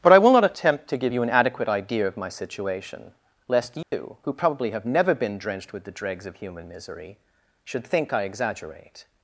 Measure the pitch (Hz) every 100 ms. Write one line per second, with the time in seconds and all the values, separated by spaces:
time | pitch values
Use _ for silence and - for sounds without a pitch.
0 | 175 190 226 254 202 - 165 143 - 135
1 | 123 120 117 123 120 - 110 101 101 113
2 | 98 104 92 - 92 - 98 95 - -
3 | - _ _ _ - 123 - 156 - 120
4 | - - - - 170 143 117 107 110 147
5 | 185 135 113 101 104 95 - 101 98 -
6 | 101 90 92 - 98 87 85 90 - 85
7 | 82 101 _ _ _ _ - 127 - 175
8 | 139 120 98 101 117 98 78 82 - -
9 | - _